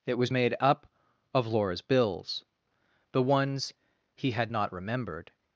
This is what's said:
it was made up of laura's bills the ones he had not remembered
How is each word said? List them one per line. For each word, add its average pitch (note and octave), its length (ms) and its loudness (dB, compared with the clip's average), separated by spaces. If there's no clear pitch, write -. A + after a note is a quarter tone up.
it B2 120 -2
was B2 140 2
made B2 300 2
up C#3 260 2
of A#2+ 140 2
laura's G2+ 340 0
bills A2+ 600 0
the C3 100 2
ones C#3 520 0
he C3 160 -2
had A2 200 -2
not G#2+ 220 -2
remembered F#2 580 -8